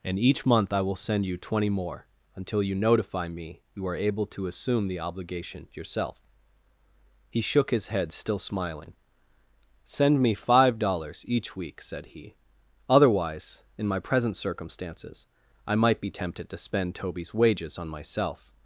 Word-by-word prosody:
"And 95 0 -2
each 125 +6 +4
month 110 -6 +4
I 100 - +3
will 95 0 -1
send 100 +1 0
you 90 -1 -3
twenty 105 +3 -1
more, 95 -4 -4 0.3
until 100 +2 -2
you 100 0 -2
notify 100 -3 +2
me 85 0 -11
you 95 -2 -6
are 90 -1 -2
able 105 +2 0
to 95 -2 -7
assume 100 +5 0
the 90 -1 -4
obligation 85 +1 -8
yourself." - - -4 1.1
He 115 - -1
shook 135 +4 +3
his 115 -5 -1
head, - - -1
still 105 -2 -3
smiling. 90 -7 -5 0.9
"Send 145 0 +4
me 120 -4 +4
five 125 +2 +6
dollars 90 -8 -2
each 120 -3 -2
week," - - -9
said - - -9
he. - - -17 0.5
"Otherwise, 100 - +5
in 105 - -3
my 95 -1 0
present 120 -2 +1
circumstances, - - -6 0.4
I 105 - +1
might 115 +1 +4
be 100 - -4
tempted 90 -3 -7
to - - -9
spend 95 -2 -2
Toby's 90 -1 -7
wages 110 -9 +3
on 85 -2 -7
myself." 75 -2 -5
100 Hz, 160 wpm, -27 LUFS, 90-110 Hz, 1.1 s, five